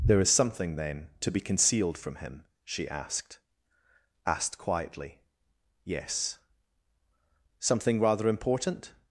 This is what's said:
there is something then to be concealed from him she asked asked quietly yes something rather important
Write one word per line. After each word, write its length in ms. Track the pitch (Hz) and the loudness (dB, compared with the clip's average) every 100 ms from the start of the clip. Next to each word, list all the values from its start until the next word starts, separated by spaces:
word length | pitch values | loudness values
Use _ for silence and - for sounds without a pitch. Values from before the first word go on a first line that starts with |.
there 160 | 110 101 | 8 6
is 120 | 92 | 6
something 460 | - 123 - 90 76 | 4 2 0 -4 -4
then 320 | 78 73 78 - | -6 -6 -12 -6
to 100 | - | -2
be 100 | 92 | -2
concealed 560 | - 95 - 113 90 | -2 2 2 2 0
from 200 | 80 76 | -2 -10
him 320 | 71 69 69 _ _ | -10 -12 -12 _ _
she 260 | - - 71 | -12 -8 -6
asked 480 | 73 69 - - - _ _ _ _ _ _ _ _ | -8 -6 -8 -8 -20 _ _ _ _ _ _ _ _
asked 320 | - 80 - - | -4 -2 -4 -6
quietly 640 | - 87 78 - 71 - _ _ _ _ _ _ | -4 -2 -4 -10 -12 -14 _ _ _ _ _ _
yes 560 | - 80 - - - - _ _ _ _ _ _ _ _ _ _ _ _ | -6 -6 -4 -6 -6 -8 _ _ _ _ _ _ _ _ _ _ _ _
something 400 | - 117 - 113 | 0 2 2 4
rather 280 | 110 107 110 | 4 4 2
important 680 | 107 127 127 - 180 - _ _ | 0 0 0 -2 -6 -12 _ _